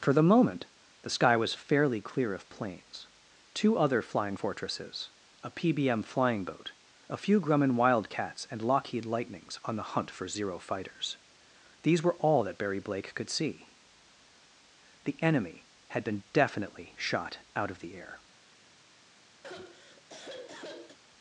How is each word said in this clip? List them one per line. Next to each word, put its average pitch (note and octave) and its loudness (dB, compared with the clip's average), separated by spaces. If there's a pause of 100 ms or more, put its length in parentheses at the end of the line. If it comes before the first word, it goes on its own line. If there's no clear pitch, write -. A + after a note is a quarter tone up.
For C#3+ 4
the D3+ 8
moment, F3 6 (380)
the A#2 -6
sky A#2+ 6
was A2+ 0
fairly C#3 2
clear A#2 0
of - -10
planes. - -12 (460)
Two G#3+ 4
other C3+ 4
Flying G2+ -2
Fortresses, - -6 (340)
a B2 -10
P E3+ 0
B C#3+ 2
M A2 2
flying A#2 0
boat, - -12 (360)
a C3+ -6
few G#3 2
Grumman C#3+ 4
Wildcats A#2 2
and A2+ -8
Lockheed A#2+ -2
Lightnings A2+ -6
on A#2 -4
the G2+ -4
hunt G2+ -2
for F#2 -8
Zero G2 -6
fighters, - -8 (640)
these D#3+ 2
were F3 0
all D3+ 4
that F#2 -6
Barry G2+ -2
Blake G2 -6
could A2 -6
see. - -6 (1300)
The C#3+ -4
enemy C#3 0 (220)
had A#2+ -4
been G#2 -4 (100)
definitely G#2 0
shot - -4 (160)
out G2+ -2
of F#2 -12
the E2+ -14
air. - -16 (3000)